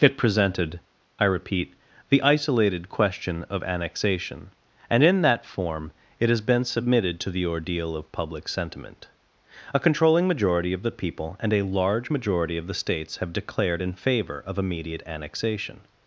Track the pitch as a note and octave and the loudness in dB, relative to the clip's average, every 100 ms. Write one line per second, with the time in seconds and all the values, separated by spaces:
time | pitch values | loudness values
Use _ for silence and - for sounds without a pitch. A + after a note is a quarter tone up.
0 | C#3+ - A#2 G#2 G2 F#2 E2+ E2+ _ _ | 4 4 2 4 2 2 -4 -4 _ _
1 | _ - G2+ F#2 - F#2+ D#2+ _ _ - | _ 0 2 2 -2 -4 -4 _ _ -20
2 | _ C#3 C#3+ D3+ - A#2+ G#2 F2+ E2+ - | _ 4 4 2 2 4 4 2 -6 0
3 | G#2 - - E2 - F#2+ F#2 F2+ E2+ - | 0 0 -6 -6 -4 -4 -2 -2 -4 -2
4 | G#2 F2+ - - F#2 _ _ _ - A#2+ | 0 0 -4 -12 -16 _ _ _ 0 4
5 | D#3+ F#3+ D#3+ A#2 - - E2+ D#2 D#2 _ | 6 6 4 2 -2 -4 -4 -4 -8 _
6 | _ _ A#2 A#2 G#2+ B2 B2 A#2+ A#2+ B2 | _ _ 2 2 2 2 2 -2 2 2
7 | F#2+ E2+ G2 F2+ F2 E2 E2 E2+ E2 D#2+ | 2 -2 -4 -2 0 -2 -2 -4 -2 -6
8 | - - D#2+ D#2 - - E2 - A1 G1+ | -6 -6 -6 -6 -6 -6 -6 -8 -14 -18
9 | - _ _ _ _ - - C3+ D#3+ D3+ | -20 _ _ _ _ -20 -4 0 2 4
10 | D#3+ E3 F#3 D3 G2 F2 F2 F#2 A2+ - | 4 4 2 2 2 2 0 -2 -4 -4
11 | F2+ - D#2+ F#2+ G#2+ G#2 G2 F#2+ F#2 A2 | -6 -4 -10 -4 0 0 0 0 2 0
12 | B2+ D3 G#2+ F2+ E2 E2+ E2+ F#2 - E2 | -2 -2 0 0 0 -4 -6 -6 -4 -4
13 | D#2 - F2 E2+ - - F#2+ E2+ F#2 F2+ | -6 -8 -6 -6 -6 -2 -2 0 -4 -2
14 | C3+ B2 D#2+ D2 - F#2+ F#2+ E2+ D#2+ E2 | -2 0 -2 -8 -6 -2 -2 -2 -6 -8
15 | - D#2 D2+ - A2+ G#2 - - _ _ | -8 -10 -10 -6 -4 -4 -8 -14 _ _